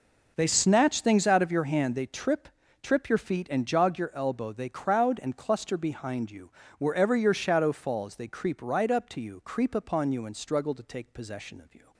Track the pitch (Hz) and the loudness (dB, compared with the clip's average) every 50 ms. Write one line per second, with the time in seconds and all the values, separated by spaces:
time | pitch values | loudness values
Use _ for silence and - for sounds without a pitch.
0 | _ _ _ _ _ _ _ - 160 160 - - - 185 202 220 269 311 - - | _ _ _ _ _ _ _ -2 0 2 2 2 4 6 6 6 6 4 2 0
1 | - 233 220 208 - 208 190 185 185 170 175 170 151 139 151 151 139 127 120 131 | 2 4 4 4 6 6 4 4 4 2 0 0 0 2 0 0 0 0 -2 -4
2 | 131 - - - - 262 302 - _ - _ _ _ _ _ _ - - 262 285 | -6 -6 -10 -4 0 0 -2 -2 _ -20 _ _ _ _ _ _ 0 0 0 0
3 | - - 226 208 - - 190 180 180 - 143 131 120 117 160 165 175 185 165 180 | 2 2 0 0 2 -2 -4 -4 -2 -2 -2 -2 -2 2 4 4 4 4 2 -2
4 | 175 - - 139 139 135 127 117 117 110 107 113 127 127 - - - 190 196 220 | -6 -6 -4 -4 -2 -2 -2 -4 -6 -8 -6 -8 -10 -10 -10 -6 0 2 2 4
5 | 240 247 262 - - 131 127 - - - 196 - - - 202 170 160 160 135 - | 4 2 0 -2 -4 -8 -8 -6 -2 -2 -2 -2 0 -6 -4 -4 -4 -6 -6 -6
6 | - 131 127 123 117 107 104 95 90 87 _ - - - - _ 139 151 151 175 | -8 -6 -4 -4 -6 -6 -10 -16 -18 -20 _ -20 -20 -20 -8 _ -2 -2 2 2
7 | 190 214 247 240 214 208 190 - - - 170 165 156 151 143 - - 139 123 107 | 2 4 4 2 4 2 2 2 0 2 2 4 4 2 0 -2 -6 -6 -4 -4
8 | 101 104 - - 120 117 - - - 185 147 - 127 120 135 180 220 220 247 240 | -6 -8 -10 -12 -12 -12 -10 -4 -4 -4 -4 -4 -4 -4 -2 0 0 0 0 -2
9 | 240 _ - - 117 104 95 90 _ - - - 247 254 - 214 - - 175 160 | -2 _ -10 -10 -8 -10 -12 -14 _ -8 -2 -2 -2 0 -2 -6 -4 -2 -2 0
10 | 147 139 135 123 113 107 107 - - - 156 147 143 147 139 123 120 _ - 127 | 0 0 -2 -2 -6 -8 -10 -12 -6 -2 -2 -2 -2 -2 -8 -8 -10 _ -12 -12
11 | 117 _ _ - 117 104 104 101 - - - 92 80 _ _ - _ _ _ | -12 _ _ -14 -12 -10 -10 -12 -12 -14 -18 -18 -20 _ _ -20 _ _ _